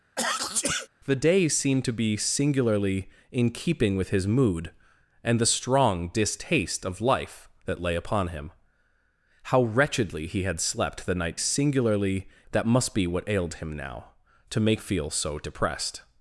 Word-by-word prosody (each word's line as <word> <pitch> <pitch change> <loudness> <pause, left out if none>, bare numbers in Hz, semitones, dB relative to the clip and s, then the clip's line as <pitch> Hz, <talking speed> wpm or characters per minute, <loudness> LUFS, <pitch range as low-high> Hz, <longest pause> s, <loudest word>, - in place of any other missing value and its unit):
The 135 - +2
day 165 +5 +4
seemed 140 -3 +2
to 125 - -1
be 110 -1 0
singularly 105 -7 +1 0.2
in 120 -3 +1
keeping 120 - 0
with 95 -1 -3
his 95 -2 +1
mood 100 -8 +1 0.5
and 115 0 +1
the - - +4
strong 120 -8 +3
distaste 105 0 0
of 95 +2 -6
life 130 +2 -1 0.2
that - - -5
lay 85 -1 -1
upon 95 +1 -2
him. 75 -3 -11 0.9
How 130 -1 +4
wretchedly 115 - +1
he 95 +1 -3
had 90 -4 -3
slept - - -1
the 90 - -1
night 85 -2 -3
singularly 105 -9 +1 0.2
that 110 0 +1
must 130 +2 +3
be 95 -6 +1
what 90 +2 -4
ailed 90 -6 -1
him 80 -2 -9
now, 65 -4 -11 0.4
to - - -1
make 110 0 +2
feel - - -4
so 75 -1 -1
depressed. - - -4
105 Hz, 150 wpm, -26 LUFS, 90-130 Hz, 0.9 s, day